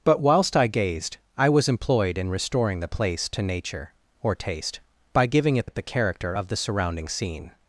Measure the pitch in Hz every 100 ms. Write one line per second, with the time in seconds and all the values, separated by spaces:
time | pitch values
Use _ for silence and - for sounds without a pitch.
0 | - 151 143 170 185 160 120 113 95 82
1 | - - _ - 139 147 139 117 - 123
2 | 95 87 92 92 - 131 113 90 85 -
3 | 104 85 - - 95 90 - - - _
4 | _ _ 113 92 - 80 - - _ _
5 | _ 131 127 147 147 131 - - - 127
6 | 104 87 90 92 95 107 - 101 87 82
7 | 80 - 95 78 78 _